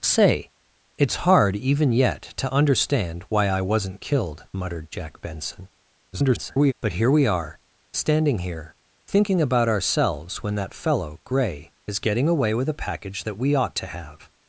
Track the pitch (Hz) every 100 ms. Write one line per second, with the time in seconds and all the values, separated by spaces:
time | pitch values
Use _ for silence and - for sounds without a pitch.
0 | - - 190 80 - _ _ _ _ -
1 | 147 - 175 180 101 101 131 143 147 117
2 | 120 - - - 135 135 147 135 - 135
3 | 87 85 - 107 101 95 95 110 98 92
4 | - 143 87 73 - 98 92 85 82 -
5 | 78 - 85 80 - - 92 _ _ _
6 | _ - 139 113 - 135 143 - 107 82
7 | 117 151 127 90 76 - _ _ _ -
8 | - 151 156 107 90 82 80 _ _ _
9 | - 196 202 185 143 123 117 107 - -
10 | 117 73 80 - 104 104 95 - 165 127
11 | 78 78 - 131 113 73 76 _ - 104
12 | 110 107 147 165 110 110 135 143 - 82
13 | 98 98 - 98 135 143 110 - 92 -
14 | 78 76 - _